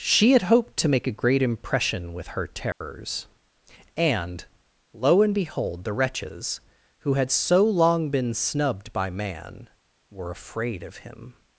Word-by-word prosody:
She 225 +5 +6
had 255 -5 +6
hoped 230 +5 +3
to 155 - +3
make 130 -3 +2
a 105 - -3
great 135 +2 +3
impression 100 -7 -1
with 90 -1 -10
her - - -5
Terrors; - - -7 0.7
and, 100 - -1 0.5
lo 135 - +5
and 210 -1 +3
behold, 155 - -4
the 105 - -4
wretches, 130 +3 -3 0.4
who 140 - 0
had 135 -1 0
so 180 +7 +4
long 170 -6 +3
been 130 -4 -1
snubbed 125 -3 -1
by 95 -2 -2
Man, 95 -4 -9 0.4
were 90 -3 -9
afraid 90 +4 -6
of - - -13
him! - - -17
130 Hz, 150 wpm, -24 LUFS, -, 0.7 s, She